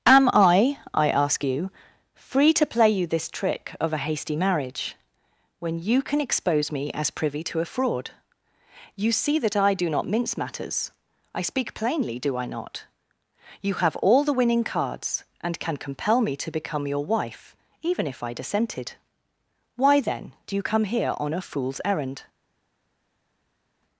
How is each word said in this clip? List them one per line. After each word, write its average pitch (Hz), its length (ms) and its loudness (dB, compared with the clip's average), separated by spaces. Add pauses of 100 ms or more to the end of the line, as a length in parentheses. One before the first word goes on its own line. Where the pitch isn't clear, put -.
Am 269 260 8
I, 208 440 6 (180)
I 151 140 4
ask 143 360 0
you, 139 280 -2 (440)
free 294 380 2
to 302 120 4
play 226 240 4
you 196 160 2
this 160 220 -2
trick - 540 -4
of 160 120 0
a 156 40 -2
hasty 147 400 -4
marriage, 156 580 -2 (640)
when 165 220 -4
you 233 220 2
can 294 180 -2
expose 160 500 0
me 143 220 -4
as 147 180 -2
privy 151 320 -4
to - 160 -4
a 170 60 0
fraud? 170 460 -2 (840)
You 214 160 0
see 294 280 0
that 226 180 0
I 202 180 4
do 180 140 -2
not 147 180 0
mince 233 300 -2
matters; - 560 -6 (420)
I 185 60 -4
speak - 340 -6
plainly, 220 420 -2
do 127 200 -2
I 123 100 -4
not? - 380 -10 (760)
You 196 140 -2
have - 220 0
all 240 260 4
the 285 100 2
winning 233 300 2
cards, - 600 -4 (160)
and 170 180 -4
can 151 180 -4
compel 214 440 0
me 151 160 0
to - 140 -8
become 147 360 -4
your 143 180 -2
wife, 160 520 -4 (260)
even 320 240 0
if 127 160 -6
I 120 100 -4
dissented. 143 600 -4 (840)
Why, 285 240 4
then, 127 340 -4 (140)
do - 80 -6
you 196 80 0
come 220 220 0
here 185 320 0
on 147 160 -2
a 180 80 -4
fool's 131 420 -4
errand?" 143 400 -2 (1800)